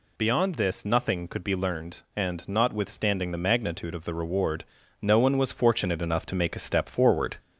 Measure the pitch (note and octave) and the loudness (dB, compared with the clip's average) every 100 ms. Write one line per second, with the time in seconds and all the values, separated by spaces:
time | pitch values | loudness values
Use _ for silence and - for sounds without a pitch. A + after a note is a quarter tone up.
0 | _ _ A2 C3 F#3+ C3+ G2 - G#2 A#2+ | _ _ 0 2 0 0 -2 0 0 0
1 | - F2+ F2 G2+ F2+ F#2 F#2 E2 E2 - | 2 -2 -4 -6 -2 0 0 -2 -8 -14
2 | _ - F#2 F2+ - G2+ B2 G#2+ G2 - | _ -4 -2 -4 -2 0 0 0 -4 -2
3 | G#2+ G2 F2+ F2 F2+ B2 G#2+ D#2+ E2+ E2 | 0 0 -2 -2 0 0 -2 -4 -6 -6
4 | E2 E2 E2 F#2+ F2 D#2+ - _ _ _ | -6 -4 -2 0 -2 -4 -10 _ _ _
5 | G#2 G#2+ C3 C3+ C3+ - A#2+ A#2 F#2+ E2+ | 2 4 4 2 -2 4 4 4 0 0
6 | E2+ E2 - F#2 E2+ - - E2+ - - | 0 0 0 0 0 0 0 0 0 2
7 | B2+ D#2+ B1+ - _ | 4 4 0 -6 _